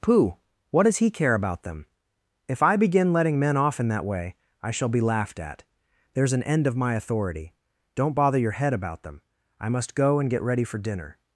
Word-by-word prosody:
'Pooh! 210 Hz, -, +4 dB, 0.4 s
What -, -, +5 dB
does 220 Hz, -3 st, +5 dB
he 230 Hz, 0 st, +3 dB
care 150 Hz, -, +2 dB
about 95 Hz, -4 st, -3 dB
them? 80 Hz, -3 st, -12 dB, 0.6 s
If 130 Hz, -2 st, -3 dB
I 195 Hz, -, +6 dB
begin 195 Hz, -4 st, +4 dB
letting 165 Hz, -4 st, +2 dB
men 145 Hz, +1 st, +2 dB
off 140 Hz, 0 st, +1 dB
in 120 Hz, -, 0 dB
that 105 Hz, -1 st, -2 dB
way, 95 Hz, -3 st, -6 dB, 0.3 s
I 110 Hz, -, -5 dB
shall 120 Hz, +2 st, -2 dB
be 120 Hz, +1 st, +1 dB
laughed 110 Hz, -4 st, -1 dB
at. 75 Hz, -3 st, -12 dB, 0.5 s
There's 130 Hz, 0 st, +2 dB
an 125 Hz, -1 st, 0 dB
end 150 Hz, +2 st, +1 dB
of 135 Hz, -3 st, 0 dB
my 125 Hz, -2 st, 0 dB
authority. 95 Hz, -8 st, -5 dB, 0.4 s
Don't 140 Hz, +3 st, -1 dB
bother 140 Hz, -2 st, +3 dB
your 115 Hz, -3 st, 0 dB
head 140 Hz, +5 st, -1 dB
about 95 Hz, -8 st, -6 dB
them. 75 Hz, -2 st, -16 dB, 0.4 s
I 110 Hz, -, -6 dB
must 125 Hz, 0 st, -3 dB
go 140 Hz, 0 st, +3 dB
and 135 Hz, -2 st, -1 dB
get 120 Hz, -1 st, -1 dB
ready 120 Hz, +2 st, 0 dB
for 115 Hz, -1 st, -7 dB
dinner. 95 Hz, -8 st, -8 dB
125 Hz, 215 wpm, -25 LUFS, 105-145 Hz, 0.6 s, I